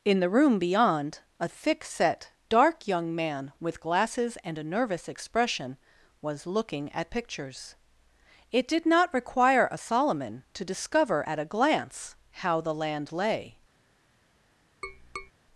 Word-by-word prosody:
In 200 -2 +4
the 175 0 +2
room 255 0 +6
beyond, 175 -5 +2 0.2
a 170 - -2
thick 310 - -2
set, - - -1 0.2
dark 280 +6 +5
young 170 -3 -1
man 145 -4 -4
with 165 0 -6
glasses 225 +8 0
and 165 -4 -8
a 155 - -8
nervous 175 0 -2
expression 170 - -2 0.5
was 150 +1 -7
looking 175 -8 -4
at 165 0 -6
pictures. 155 - -8 0.8
It 250 +1 +2
did 325 +1 0
not 340 +2 +5
require 255 0 +4
a - - -6
Solomon 145 - -1
to 190 -2 -9
discover 190 - +1
at 155 0 -4
a 150 - -3
glance 240 - 0
how 170 -3 -1
the 160 -1 -3
land 155 -1 -5
lay. 180 - -3
180 Hz, 135 wpm, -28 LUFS, 155-240 Hz, 0.8 s, room